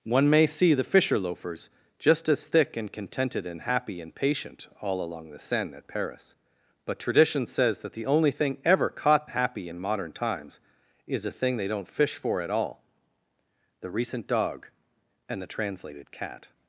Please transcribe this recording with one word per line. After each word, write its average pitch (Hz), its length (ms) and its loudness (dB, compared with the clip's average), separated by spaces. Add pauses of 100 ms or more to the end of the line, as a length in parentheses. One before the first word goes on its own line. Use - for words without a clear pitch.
One 135 280 4
may 156 160 6
see 170 260 4
the 127 100 2
fisher 180 360 2
loafers 90 500 -6 (300)
just 156 280 4
as 147 200 0
thick - 280 2
and 110 160 -6
contented 107 540 -4
and 85 160 -8
happy 113 400 -4
and 82 120 -12
patient - 540 -4 (140)
all 95 220 -2
along 82 260 -10
the 73 80 -14
Seine 98 380 -4
at 71 120 -18
Paris, 87 480 -8 (500)
but - 120 -4
tradition 135 480 4
says 117 380 0
that 101 100 -10
the 113 140 -6
only 151 240 4
thing 139 340 -2
ever 156 240 4
caught - 400 2
happy 120 400 -4
in 85 100 -10
modern 95 340 -4
times 85 480 -6 (460)
is 113 200 -4
a 98 60 -2
thing 127 260 -2
they 98 100 -2
don't 101 200 -4
fish - 260 0
for 104 260 -2
at 85 100 -6
all 98 320 -2 (1000)
the 92 80 -8
recent 117 360 -4
dog 92 420 -2 (600)
and 101 140 -6
the 90 40 -8
translated 85 640 -8
cat. 69 380 -12 (200)